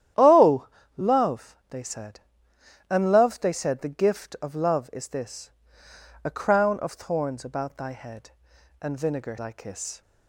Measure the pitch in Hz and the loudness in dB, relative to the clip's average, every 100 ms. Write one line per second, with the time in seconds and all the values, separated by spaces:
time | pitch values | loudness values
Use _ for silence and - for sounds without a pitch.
0 | _ - 277 330 190 131 - _ _ - | _ 6 8 10 8 4 -4 _ _ -6
1 | 196 262 220 117 - _ _ 131 120 - | 0 2 0 -4 -14 _ _ -14 -12 -14
2 | 104 - _ _ _ _ _ _ _ 190 | -14 -18 _ _ _ _ _ _ _ 0
3 | 190 208 240 - 190 165 156 131 147 139 | 4 6 4 2 -4 -2 -4 -4 -6 0
4 | 196 196 - - 143 156 170 156 127 - | 0 0 -12 -12 -10 -2 0 0 -4 -14
5 | - 139 117 - - _ _ _ - - | -10 -10 -10 -14 -20 _ _ _ -20 -20
6 | - - 151 - - 202 208 208 - - | -20 -12 -12 -6 2 2 2 -2 -8 -12
7 | - 165 143 127 127 139 139 - 131 127 | -6 -4 -4 -6 -10 -8 -8 -10 -14 -12
8 | 120 110 - _ _ _ _ _ 147 139 | -16 -18 -20 _ _ _ _ _ -10 -4
9 | 156 143 120 113 113 - 107 92 - - | -4 -4 -8 -10 -12 -12 -16 -12 -12 -14
10 | _ _ | _ _